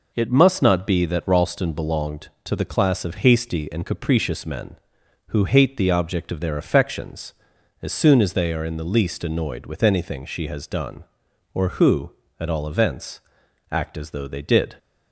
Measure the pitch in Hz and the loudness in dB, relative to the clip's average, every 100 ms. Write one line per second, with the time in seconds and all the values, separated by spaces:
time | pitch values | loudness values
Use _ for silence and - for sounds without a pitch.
0 | _ - 117 127 180 - 123 92 98 92 | _ -4 0 6 4 6 2 2 2 0
1 | 85 85 - 90 87 - 87 78 78 78 | 2 0 2 2 2 -2 -4 -2 -2 -2
2 | 76 76 - _ - 95 95 - 95 92 | -4 -8 -14 _ -6 -4 -2 0 0 0
3 | 87 - 131 120 - 85 73 82 - 101 | -6 2 4 4 2 -6 -4 -6 -4 -4
4 | - - - 80 80 67 50 - _ _ | 0 0 0 -6 -6 -8 -10 -16 _ _
5 | _ _ _ 107 90 135 135 - 92 87 | _ _ _ -2 4 4 4 2 2 2
6 | 82 87 - 80 80 73 - 139 131 - | 0 -6 -6 -6 -4 -6 2 2 2 -6
7 | 50 - - _ _ _ _ _ - - | -10 -14 -18 _ _ _ _ _ -10 2
8 | 156 135 98 - 85 80 80 80 80 113 | 6 6 4 0 -2 -2 -4 -4 0 0
9 | 92 - 80 82 78 62 - 76 107 95 | 0 -2 -4 -2 -4 -6 -10 0 2 2
10 | - 67 67 - 76 76 - 87 64 50 | -2 -10 -8 -8 -6 -6 -6 -6 -6 -10
11 | - _ _ _ _ - 92 - 156 80 | -20 _ _ _ _ -2 -2 4 4 4
12 | 73 _ _ _ 82 78 76 92 104 64 | -2 _ _ _ -4 -4 -2 0 0 -2
13 | - - _ _ _ _ _ 78 76 78 | -14 -20 _ _ _ _ _ -4 -4 -8
14 | 76 71 69 71 73 113 - - _ _ | -8 -8 -8 -8 2 2 2 -12 _ _
15 | _ | _